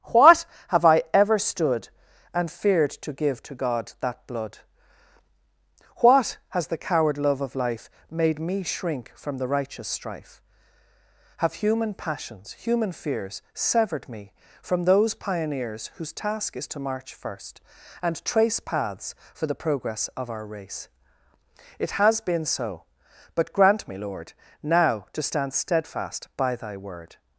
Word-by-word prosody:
What! 330 +8 +10 0.2
have 170 -1 +3
I 160 -1 +8
ever 205 +2 +6
stood, 160 - 0 0.4
And 175 -2 -1
feared 165 -7 +3
to 150 - -8
give 140 -2 -1
to 140 - -11
God 120 -3 -2
that 125 -1 -4
blood? 110 -4 -7 1.4
What! 250 +1 +6
has 180 -4 -2
the 165 - -3
coward 155 -4 +2
love 145 -1 +1
of 140 -2 -5
life 120 -3 -3 0.2
Made 160 -1 +1
me 185 +4 -2
shrink 155 - -4
from 145 -3 -6
the 130 -1 -3
righteous 140 0 -3
strife? - - -7 1.0
Have 165 0 0
human 220 0 0
passions, 120 - -7
human 230 -4 -1
fears 100 - -5
Severed 220 - +1
me 105 -4 -12 0.3
from 180 -1 -1
those 205 +5 +5
Pioneers 140 - -4
Whose 165 -2 -7
task 210 0 -3
is - - -5
to 145 - -7
march 130 -1 -6
first, - - -10 0.4
and 170 -2 -2
trace 225 0 +3
Paths - - -4 0.2
for 155 - -3
the 145 - -3
progress 135 -8 -2
of 130 -2 -6
our 110 -1 -7
race? 105 -2 -10 0.9
It - - -3
has 220 +2 +4
been 170 -5 -1
so; 105 - -2 0.5
but 165 - 0
grant 200 +2 +5
me, 95 - -9
Lord, 100 -5 -8 0.3
Now 155 - +3
to 155 - -4
stand 140 -1 -1
steadfast 160 +2 -2
by 130 -2 +1
Thy 105 -4 -9
word! 90 -4 -12
150 Hz, 145 wpm, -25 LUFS, 125-185 Hz, 1.4 s, What